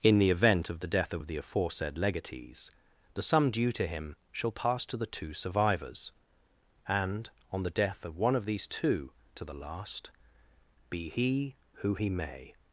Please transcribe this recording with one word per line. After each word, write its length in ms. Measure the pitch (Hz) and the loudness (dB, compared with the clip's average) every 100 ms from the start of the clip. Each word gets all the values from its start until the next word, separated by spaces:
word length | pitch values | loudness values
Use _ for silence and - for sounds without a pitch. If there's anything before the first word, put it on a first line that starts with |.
In 140 | 110 104 | 8 8
the 140 | 95 | 6
event 400 | 90 113 92 87 | 6 6 6 0
of 80 | 82 | -6
the 80 | 85 | 0
death 260 | 95 85 | 0 0
of 100 | 85 | -6
of 100 | 78 | -4
the 100 | 78 | -8
aforesaid 600 | - 104 87 - 76 73 | -4 -2 -2 -2 -6 0
legatees, 760 | 98 82 - 65 62 - - _ _ _ _ | 0 -2 -8 -12 -12 -14 -16 _ _ _ _
the 80 | - | -6
sum 260 | - 160 143 | 2 4 4
due 220 | 110 120 | 2 0
to 140 | - 90 | 0 -2
him 300 | 82 78 - _ | -2 -8 -12 _
shall 180 | - 117 | -4 -4
pass 340 | - 120 123 - | 0 -2 -2 -4
to 100 | 120 | -6
the 100 | 113 | -6
two 260 | - 80 | -6 -8
survivors, 800 | 73 92 95 107 90 67 62 - _ _ _ _ _ _ _ - | -6 -2 2 4 2 -2 -8 -10 _ _ _ _ _ _ _ 0
and 420 | 101 95 104 113 _ _ | 0 0 -4 -8 _ _
on 100 | 95 | -4
the 80 | 92 | -2
death 340 | 95 98 98 | 2 0 0
of 140 | 87 80 | -10 0
one 160 | 113 | 2
of 100 | 131 | 2
these 220 | 101 104 - | -2 -4 -4
two, 460 | - 156 95 67 _ _ | -2 0 0 -2 _ _
to 100 | - | -12
the 100 | 73 | -10
last, 560 | 71 71 85 98 - - _ - _ _ _ _ _ _ | -10 -8 -8 -10 -12 -16 _ -20 _ _ _ _ _ _
be 200 | 87 80 | -6 -4
he 460 | - 127 135 143 - _ | 0 0 0 -2 -10 _
who 200 | - 101 | -4 -2
he 140 | 98 104 | 0 0
may. 460 | 92 76 67 65 - _ | 0 -4 -8 -16 -20 _